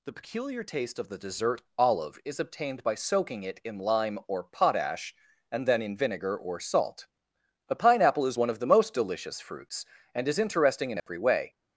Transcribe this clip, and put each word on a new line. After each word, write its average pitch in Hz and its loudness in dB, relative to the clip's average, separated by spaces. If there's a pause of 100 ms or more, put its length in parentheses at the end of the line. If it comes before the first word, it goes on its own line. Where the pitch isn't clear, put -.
The 127 -10
peculiar 247 -8
taste 127 -6
of 110 -6
the 95 -10
dessert 113 -4 (160)
olive 95 2
is 143 -8
obtained 139 -6
by 110 0
soaking 156 -2
it 95 -8
in 107 -8
lime 107 0 (100)
or 92 -4
potash, 90 0 (380)
and 123 -2
then 120 4
in 104 -6
vinegar 98 -2
or 87 -8
salt. - -2 (640)
A 131 0
Pineapple 190 4
is 123 -2
one 120 2
of 110 -6
the 123 -4
most 208 6
delicious 90 -2
fruits, - -12 (300)
and 127 -2
is 147 0
interesting 147 2
in 104 -4
every 85 -8
way. 92 2 (200)